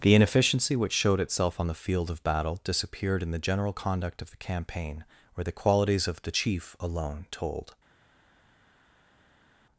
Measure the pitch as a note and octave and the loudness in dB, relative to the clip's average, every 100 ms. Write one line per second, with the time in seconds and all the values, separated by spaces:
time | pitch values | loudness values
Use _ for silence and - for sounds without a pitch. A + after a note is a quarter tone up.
0 | G2+ G#2+ G#2+ C3 B2+ C3 - C3 G2+ - | 8 8 8 6 4 0 0 0 0 0
1 | G#2 F#2+ F2 - F2+ - E2+ E2 - F#2 | 2 2 0 0 0 0 -4 -2 -2 -2
2 | E2+ D#2+ D#2+ D#2 D#2 F2 - F#2 - - | -2 -4 -2 0 -2 -4 -4 -4 -4 -6
3 | G2 F#2+ E2+ E2 F2 G2 G2+ - G2+ F#2 | -2 -2 -2 -4 -2 -2 -2 -4 -2 -2
4 | F2 - F2 - - F2+ E2 F2 D#2 D#2 | -4 -8 -16 -12 -6 -6 -6 -8 -8 -10
5 | - - _ - E2+ - G#2 G2+ G2+ G2 | -14 -20 _ -6 -6 0 4 4 4 2
6 | F2+ E2+ - - A#2 F2+ - - F2+ E2+ | 0 -4 -4 -2 -2 -2 -6 -8 -4 -4
7 | D2+ D2+ F2 - D#2+ C#2+ D2 - _ _ | -4 -8 -12 -8 -6 -6 -10 -20 _ _
8 | _ _ _ _ _ _ _ _ _ _ | _ _ _ _ _ _ _ _ _ _
9 | _ _ _ _ _ _ _ | _ _ _ _ _ _ _